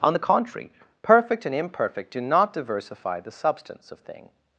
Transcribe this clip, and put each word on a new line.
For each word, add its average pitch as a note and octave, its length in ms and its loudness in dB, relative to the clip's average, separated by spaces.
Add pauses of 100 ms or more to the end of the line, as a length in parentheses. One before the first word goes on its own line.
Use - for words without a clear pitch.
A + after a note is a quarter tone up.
On B2 140 4
the - 60 -2
contrary, - 520 0 (300)
Perfect A#3 440 4
and C3+ 100 -2
imperfect C3 560 -4
do B2+ 100 -6
not F3 320 2
diversify G2+ 640 -6
the A2 120 -14
substance - 600 -6
of - 80 -18
thing. - 300 -18 (300)